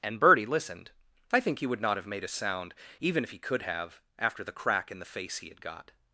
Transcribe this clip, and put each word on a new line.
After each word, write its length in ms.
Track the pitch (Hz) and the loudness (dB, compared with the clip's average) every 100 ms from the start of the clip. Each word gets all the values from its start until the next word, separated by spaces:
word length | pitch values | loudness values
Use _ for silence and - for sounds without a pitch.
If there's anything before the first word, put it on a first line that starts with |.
And 160 | 107 110 | -4 6
Bertie 260 | 160 147 | 8 8
listened; 460 | 107 156 - 90 - - - _ _ | 6 0 -2 -12 -14 -20 -20 _ _
I 80 | 254 | 2
think 200 | 240 139 | 2 0
he 80 | 135 | -2
would 140 | 117 | 0
not 160 | 110 98 | 0 0
have 100 | 98 | -4
made 160 | 101 | -6
a 40 | - | -6
sound, 460 | - 104 92 87 - - - | -4 -2 -2 -6 -12 -20 -2
even 240 | 170 160 | 0 0
if 60 | 117 | -2
he 80 | 98 | -8
could 240 | - 123 | -2 -2
have, 360 | 98 85 85 - _ - | -2 -4 -6 -10 _ -2
after 260 | 113 - | -2 0
the 80 | 95 | -10
crack 380 | - 123 98 - | -2 0 0 -2
in 100 | 95 | -12
the 60 | 87 | -10
face 320 | - 92 - | -8 -8 -10
he 100 | 85 | -10
had 120 | - | -10
got. 300 | 85 82 - _ _ | -10 -10 -16 _ _